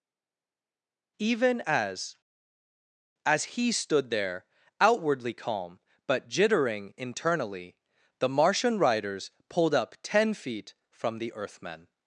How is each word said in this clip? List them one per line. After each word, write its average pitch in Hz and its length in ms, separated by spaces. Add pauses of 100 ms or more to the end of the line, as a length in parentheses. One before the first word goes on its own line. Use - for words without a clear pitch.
(1200)
Even 240 460
as 107 520 (1080)
as 147 200
he 240 260
stood 139 400
there, 95 340 (360)
outwardly 147 520
calm 95 460 (280)
but 123 220
jittering 123 680
internally, 120 800 (420)
the 127 100
Martian 196 500
riders 107 520 (180)
pulled 165 260
up 117 280
ten 220 300
feet 113 420 (160)
from 113 280
the 113 140
Earthmen. 90 560 (180)